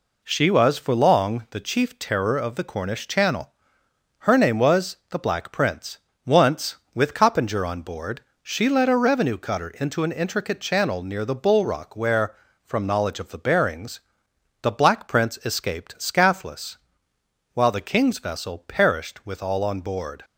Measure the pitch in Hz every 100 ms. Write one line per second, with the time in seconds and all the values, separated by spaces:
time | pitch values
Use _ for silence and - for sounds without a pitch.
0 | _ _ - - 156 175 120 143 - 117
1 | 156 143 98 120 113 104 - - - -
2 | - 101 98 135 117 117 - 104 92 110
3 | - - 196 107 - _ _ _ _ _
4 | _ _ - 254 170 110 127 180 185 -
5 | _ 180 104 85 - - 127 78 - -
6 | _ _ - 160 135 156 - - _ 117
7 | 143 - 220 220 113 104 87 87 85 82
8 | 85 131 _ _ - - 233 277 254 254
9 | 247 262 156 101 - 95 85 - 139 165
10 | 160 156 170 214 190 156 - 190 180 92
11 | 92 101 107 127 196 214 160 78 - 107
12 | 117 113 107 - _ _ _ 113 98 104
13 | 104 - 90 85 127 175 117 78 104 -
14 | _ _ _ _ _ _ 120 107 147 220
15 | - 120 113 - 117 - - 82 - -
16 | - - 185 185 - 73 - - _ _
17 | _ _ _ _ _ - 120 101 - 208
18 | 269 - 92 82 - 85 - - 196 82
19 | - - - 95 95 98 101 98 95 95
20 | 78 69 -